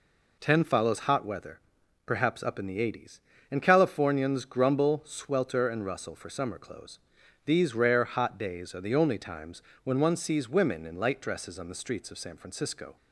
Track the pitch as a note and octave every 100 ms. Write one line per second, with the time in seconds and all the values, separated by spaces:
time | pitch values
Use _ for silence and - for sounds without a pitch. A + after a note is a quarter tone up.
0 | _ _ _ _ - D#3 D#3+ B2 A2+ G#2+
1 | - C#3 G#2 F#2+ D#2 - _ _ _ _
2 | - A2 A#2+ - B2 - G2 F#2+ A#2 -
3 | - - _ - _ C#3+ - F#3 F#3 -
4 | C#3+ C#3 C3+ C3+ - B2 C3 C#3 C#3+ D3+
5 | - - - C3+ B2+ B2+ B2 A2+ F#2+ F2
6 | - D#2+ E2+ - B2+ F2 - C#2+ C#2+ -
7 | _ _ - _ - E3+ E3 A2+ A#2+ A#2+
8 | A#2 - B2 G2 G#2 F2 F2+ F2+ G2 C3+
9 | D#3+ G2+ - D#2+ D#2+ F2 - - - C3
10 | D#3 E3+ - D3+ A2+ E3+ E3 D#2+ E2 E2+
11 | A2+ C#3 - F#2 - F2+ E2+ F#2 - A#2+
12 | - - F#2 E2 F#2 - D3 - C#2+ -
13 | _